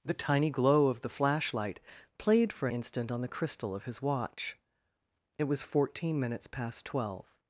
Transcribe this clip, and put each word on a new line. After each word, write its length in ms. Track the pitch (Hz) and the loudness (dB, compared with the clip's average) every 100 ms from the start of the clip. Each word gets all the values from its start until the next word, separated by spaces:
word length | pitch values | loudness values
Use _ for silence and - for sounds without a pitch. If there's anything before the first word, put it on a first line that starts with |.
The 120 | 131 | -4
tiny 340 | - - 143 156 | -4 2 2 2
glow 380 | 139 127 147 139 | 4 4 6 4
of 140 | 120 | 2
the 120 | 123 | -6
flashlight 680 | - 139 151 - 120 104 - - - - - | 0 2 2 -2 -2 -4 -6 -16 -20 -20 -4
played 340 | - 226 226 | 4 4 4
for 160 | - 127 | 0 -2
instant 440 | 120 117 - 117 | -2 -4 -4 -2
on 120 | 120 | -4
the 120 | 123 | -4
crystal 400 | - 160 - 107 | -4 -4 -4 -4
of 80 | 98 | -4
his 160 | - 117 | -8 -4
watch. 560 | 139 135 113 - - - _ _ _ _ _ _ _ - | -2 0 -2 -6 -10 -12 _ _ _ _ _ _ _ -4
It 80 | |
was 180 | 143 143 | -2 -2
fourteen 560 | - 147 139 - 165 151 | 0 0 0 -2 -2 0
minutes 280 | 123 117 - | 0 -4 -8
past 380 | 131 120 - | -8 -8 -8
twelve. 520 | - 139 110 95 - _ | -6 -4 -4 -6 -14 _